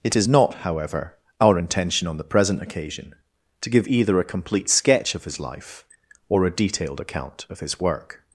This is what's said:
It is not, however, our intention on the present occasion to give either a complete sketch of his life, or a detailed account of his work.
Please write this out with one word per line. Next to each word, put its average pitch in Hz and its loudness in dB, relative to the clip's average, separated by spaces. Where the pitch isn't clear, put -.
It 117 0
is 107 4
not, 131 4
however, 78 -6
our 104 8
intention 87 -2
on 78 -6
the 78 -8
present 101 2
occasion - -12
to - -8
give 117 4
either 107 2
a 90 0
complete 95 -4
sketch - 2
of 87 -10
his 85 -12
life, 69 -14
or 98 4
a 90 2
detailed 87 -2
account 69 -10
of - -14
his - -8
work. - -4